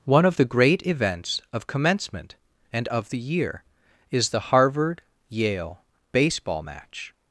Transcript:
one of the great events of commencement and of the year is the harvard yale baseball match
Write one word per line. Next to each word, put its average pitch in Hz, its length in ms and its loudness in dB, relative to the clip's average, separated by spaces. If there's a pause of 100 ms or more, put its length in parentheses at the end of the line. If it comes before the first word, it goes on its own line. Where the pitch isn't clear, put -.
one 147 200 6
of 185 120 2
the 135 100 4
great 123 400 2
events 101 560 -2 (100)
of 113 160 -8
commencement 139 680 -4 (360)
and 117 160 -4
of 117 220 -4
the 127 80 -6
year 131 460 -4 (460)
is 123 180 0
the 113 100 -2
harvard 143 640 2 (260)
yale 98 540 -4 (300)
baseball 92 500 0
match - 540 -16 (160)